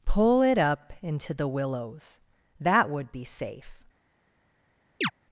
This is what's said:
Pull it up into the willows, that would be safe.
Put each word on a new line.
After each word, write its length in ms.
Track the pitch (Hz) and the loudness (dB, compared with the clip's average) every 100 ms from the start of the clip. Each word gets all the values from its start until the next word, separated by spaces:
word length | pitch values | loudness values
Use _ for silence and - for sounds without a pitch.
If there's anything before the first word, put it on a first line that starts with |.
Pull 360 | - 202 220 254 | 4 4 6 6
it 160 | 262 233 | 4 4
up 340 | 147 147 _ - | 2 0 _ -12
into 320 | 175 151 - | -6 -6 -6
the 140 | 143 143 | -4 -4
willows, 720 | 135 139 127 117 151 - - _ _ _ _ | -2 -4 -6 -8 -14 -18 -18 _ _ _ _
that 300 | 160 214 175 | 2 2 2
would 220 | 147 127 | -4 -8
be 120 | 127 | -12
safe. 600 | 123 - 110 104 - - - _ _ _ _ _ _ _ _ _ _ _ - _ _ | -12 -10 -10 -10 -18 -20 -20 _ _ _ _ _ _ _ _ _ _ _ -6 _ _